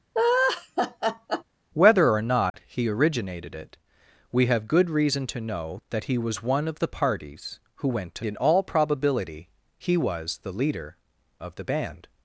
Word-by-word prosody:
Whether 185 +2 +8
or 110 0 +2
not 115 -5 0
he 120 -2 -2
originated 105 - -1
it, 80 - -13 0.5
we 125 +1 +4
have 115 -3 +1
good 170 +4 +4
reason 145 -3 +1
to 120 - -5
know 85 -8 -6
that 110 -2 -3
he 130 -2 -1
was 115 -3 -3
one 135 +5 0
of 160 -1 -5
the - - 0
parties 75 +1 -4 0.2
who 140 - -1
went 100 -9 -4
to - - -7
In 105 -1 -4
all 165 +8 +4
probability 140 - 0 0.3
he 175 - 0
was 85 - -2
the 95 - -7
leader 125 - -3 0.4
of - - -11
the - - -9
band. - - -4
120 Hz, 155 wpm, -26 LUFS, 95-150 Hz, 0.5 s, Whether